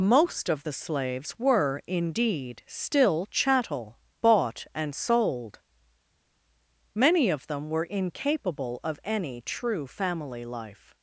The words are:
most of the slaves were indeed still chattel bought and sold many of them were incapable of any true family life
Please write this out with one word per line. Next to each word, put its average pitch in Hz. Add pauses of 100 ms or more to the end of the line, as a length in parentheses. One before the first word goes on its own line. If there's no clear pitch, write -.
most 233
of 147
the 147
slaves 131
were 185
indeed 170
still 202
chattel 143 (200)
bought 175
and 151
sold 151 (1300)
many 269
of 147
them 151
were 160
incapable 180
of 156
any 165
true 190
family 151
life 113 (100)